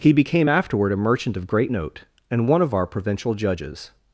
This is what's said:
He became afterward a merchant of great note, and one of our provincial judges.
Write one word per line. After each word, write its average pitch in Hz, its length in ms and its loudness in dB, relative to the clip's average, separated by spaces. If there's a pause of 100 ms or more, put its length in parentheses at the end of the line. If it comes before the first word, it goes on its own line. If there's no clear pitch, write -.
He 156 120 6
became 147 360 2
afterward 101 460 0
a - 20 0
merchant 110 400 0
of 92 100 -6
great 120 280 0
note, 92 320 -6 (280)
and 117 200 0
one 160 120 4
of 147 120 0
our 92 120 0
provincial 101 480 -4
judges. 92 580 -6 (220)